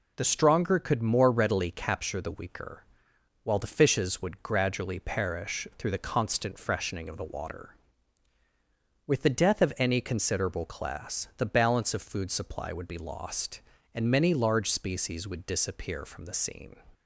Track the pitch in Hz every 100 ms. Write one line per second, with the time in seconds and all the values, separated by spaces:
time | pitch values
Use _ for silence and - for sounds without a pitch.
0 | _ - 123 - 156 165 175 190 - 135
1 | 110 123 127 117 107 98 87 - - 98
2 | - 98 85 85 90 - - 76 _ _
3 | _ _ _ _ - 101 - - 151 -
4 | 92 - 92 - - 104 98 95 92 90
5 | - - 95 85 - - - - 110 95
6 | - 120 110 - 101 - - 92 - 87
7 | 82 78 80 73 76 - - _ _ _
8 | _ _ _ _ _ _ _ _ _ _
9 | - 139 151 123 175 214 160 - 127 123
10 | - 113 - 95 95 85 82 - 73 73
11 | - - - - 110 123 117 120 110 104
12 | - 104 92 - - - 82 85 90 85
13 | 80 - - - - - _ _ _ 123
14 | 113 135 170 156 113 113 107 - 95 92
15 | - 82 98 85 - 90 - - - 73
16 | 73 - 85 - - - - - - -